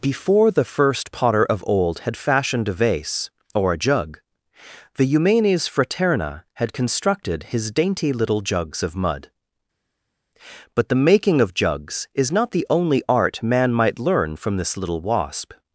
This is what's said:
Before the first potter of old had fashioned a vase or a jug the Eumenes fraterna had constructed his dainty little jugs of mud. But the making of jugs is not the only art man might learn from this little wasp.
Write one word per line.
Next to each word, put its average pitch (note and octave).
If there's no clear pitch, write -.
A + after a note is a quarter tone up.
Before G3
the D3+
first -
potter A2
of G2+
old F2+
had -
fashioned C3
a G2
vase F2
or F#2+
a E2
jug E2
the C3+
Eumenes F3+
fraterna A#2+
had A#2
constructed A#2
his A2
dainty E3
little A2
jugs F2
of E2+
mud. D#2+
But -
the B2+
making E3
of G2+
jugs D2+
is C3+
not A3
the F3
only D#3+
art A2+
man B2
might A#2
learn A2+
from G2+
this F2+
little E2+
wasp. F#2